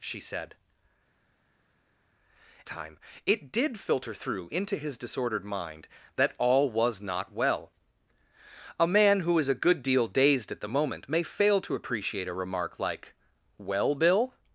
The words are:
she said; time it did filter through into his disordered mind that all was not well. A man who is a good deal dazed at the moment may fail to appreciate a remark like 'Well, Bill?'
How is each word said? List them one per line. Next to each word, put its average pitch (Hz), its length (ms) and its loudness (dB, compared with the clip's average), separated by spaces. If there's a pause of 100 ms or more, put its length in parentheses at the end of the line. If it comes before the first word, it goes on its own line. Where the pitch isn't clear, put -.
she - 180 -10
said; 85 360 -10 (2000)
time 80 340 -10 (280)
it 139 260 0
did 254 280 -2
filter 123 340 -2
through 95 360 -6
into 190 260 -2
his 135 220 -8
disordered 113 460 -4
mind 87 440 -8 (280)
that 135 240 2
all 127 300 4
was 113 300 0
not 95 320 -4
well. 104 400 -2 (1080)
A 170 80 4
man 202 320 6
who 170 180 2
is 143 100 4
a 135 60 2
good 160 300 2
deal 127 240 2
dazed 131 420 2
at 104 100 -8
the - 80 -6
moment 120 400 -2
may 165 160 0
fail 202 380 2
to 147 140 -4
appreciate 104 540 -4
a 90 40 -6
remark 92 460 -4
like 90 360 -6 (420)
'Well, 101 380 0
Bill?' 185 380 2 (220)